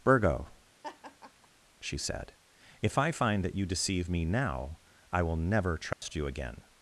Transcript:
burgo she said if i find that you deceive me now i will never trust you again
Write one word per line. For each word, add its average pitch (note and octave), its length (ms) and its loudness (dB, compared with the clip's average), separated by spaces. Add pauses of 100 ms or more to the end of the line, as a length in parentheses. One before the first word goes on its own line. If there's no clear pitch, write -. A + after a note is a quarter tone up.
burgo G2 460 4 (1300)
she - 160 -6
said - 380 -6 (480)
if A2 160 2
i C#3 140 2
find G#2 340 2
that F#2 100 -2
you G2 100 0
deceive F2+ 460 0
me F2 160 0
now D#2+ 560 -2 (320)
i F2+ 100 2
will E2 140 0
never F2 420 0
trust - 380 -8
you D2 120 -2
again C2+ 360 -8 (180)